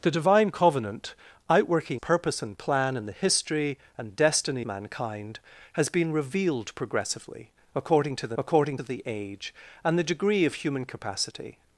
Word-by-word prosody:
The 175 Hz, -, +4 dB
divine 195 Hz, +6 st, +6 dB
Covenant 135 Hz, -, +1 dB, 0.3 s
outworking 160 Hz, -7 st, +3 dB
purpose 165 Hz, +4 st, 0 dB
and 105 Hz, -3 st, -8 dB
plan 135 Hz, -3 st, 0 dB
in 105 Hz, -3 st, -7 dB
the 105 Hz, -, -9 dB
history 155 Hz, -7 st, +1 dB, 0.2 s
and 110 Hz, -6 st, -11 dB
destiny 150 Hz, -5 st, +3 dB
mankind 105 Hz, 0 st, -8 dB, 0.4 s
has 155 Hz, -3 st, +2 dB
been 170 Hz, -3 st, +1 dB
revealed 155 Hz, -, -1 dB
progressively -, -, -5 dB, 0.3 s
according 150 Hz, -4 st, +2 dB
to -, -, -5 dB
the 115 Hz, -, -7 dB
according 150 Hz, -4 st, +2 dB
of -, -, -8 dB
the 130 Hz, -2 st, -7 dB
age 100 Hz, -4 st, -8 dB, 0.3 s
and 165 Hz, +1 st, +3 dB
the 175 Hz, -, +3 dB
degree 195 Hz, +2 st, +2 dB
of 145 Hz, -, -1 dB
human 135 Hz, -5 st, -4 dB
capacity. -, -, -6 dB
145 Hz, 155 wpm, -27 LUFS, 120-170 Hz, 0.4 s, divine